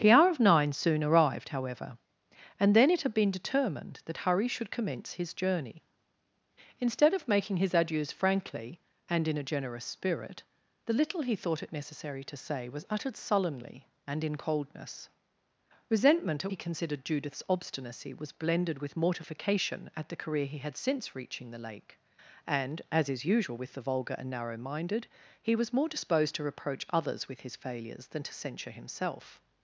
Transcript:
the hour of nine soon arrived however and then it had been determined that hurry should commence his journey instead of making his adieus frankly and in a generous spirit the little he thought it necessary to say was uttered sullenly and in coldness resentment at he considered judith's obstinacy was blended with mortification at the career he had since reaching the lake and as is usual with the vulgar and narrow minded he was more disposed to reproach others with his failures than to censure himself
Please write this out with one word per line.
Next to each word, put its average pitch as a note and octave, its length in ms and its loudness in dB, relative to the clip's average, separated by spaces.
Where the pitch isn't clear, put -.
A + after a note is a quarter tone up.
the G#3+ 100 10
hour E4 200 10
of D4+ 80 -2
nine D#3 340 6
soon D#3 300 2
arrived D3 460 4
however C3 500 -6
and G3+ 160 6
then B3 140 10
it F4 140 4
had A3+ 100 0
been G#3 160 4
determined F#3 760 -2
that - 200 -8
hurry F#3+ 220 4
should - 240 -4
commence E3 420 -4
his F3 220 -6
journey F3 480 -2
instead B3+ 340 4
of F#4 140 -2
making G3+ 300 2
his F3+ 180 2
adieus D#3+ 360 2
frankly F3 680 0
and E3 200 2
in D3+ 100 2
a C#3+ 60 -2
generous C3+ 420 -4
spirit - 560 -4
the A3+ 60 0
little D4+ 280 0
he B3 140 0
thought E3 260 -2
it F3+ 100 -10
necessary C#3+ 520 -8
to - 140 -12
say C3 300 -6
was D3 220 -8
uttered G#3+ 280 -4
sullenly D#3+ 680 -2
and D3+ 160 -2
in D3+ 140 -2
coldness - 720 -4
resentment A3 560 4
at G3+ 80 -4
he G3 60 -4
considered D#3 500 -4
judith's D3 420 -4
obstinacy C#3 640 -4
was D3+ 200 -10
blended E3 500 0
with C#3+ 160 -6
mortification - 960 0
at D#3 140 -8
the - 60 -6
career D3+ 280 -2
he C#3 140 -8
had C#3+ 180 -8
since - 400 -4
reaching B2 360 -10
the A#2 120 -10
lake A2 340 -14
and C#3+ 360 -2
as D3+ 160 2
is C3 160 -4
usual F#3 320 0
with B2 160 -8
the B2+ 100 -8
vulgar C3 360 -2
and B2+ 100 -8
narrow A#2 300 -6
minded E3 480 -4
he A3+ 140 2
was A3+ 160 -2
more C#4+ 160 2
disposed D#3 460 0
to D3+ 100 -6
reproach C#3 460 -6
others D3+ 400 -2
with B2+ 100 -12
his - 160 -10
failures A#2+ 520 -8
than D3+ 140 -6
to - 120 -10
censure - 380 -10
himself - 680 -8